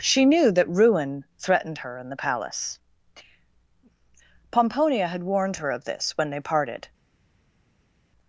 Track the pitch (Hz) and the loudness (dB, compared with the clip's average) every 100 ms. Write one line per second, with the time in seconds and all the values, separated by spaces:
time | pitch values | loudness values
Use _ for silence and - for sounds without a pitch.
0 | - 269 269 330 269 180 170 175 233 190 | 0 4 6 6 4 4 2 4 4 4
1 | 139 139 - _ - 185 160 156 127 123 | -2 -8 -14 _ 0 0 0 -10 -12 -12
2 | 127 269 143 123 73 - - - _ _ | -12 -8 -4 -4 -6 -8 -10 -12 _ _
3 | _ - _ _ _ _ _ _ _ _ | _ -20 _ _ _ _ _ _ _ _
4 | _ _ _ _ _ 233 233 247 311 240 | _ _ _ _ _ 2 2 2 0 2
5 | 175 180 175 196 190 180 147 123 - - | -2 -4 -2 -2 -2 -4 -4 -4 -6 -6
6 | - - 151 143 - 156 131 113 - _ | -6 -4 -4 -6 -2 0 0 -8 -16 _
7 | _ _ _ _ _ _ _ _ _ _ | _ _ _ _ _ _ _ _ _ _
8 | _ _ | _ _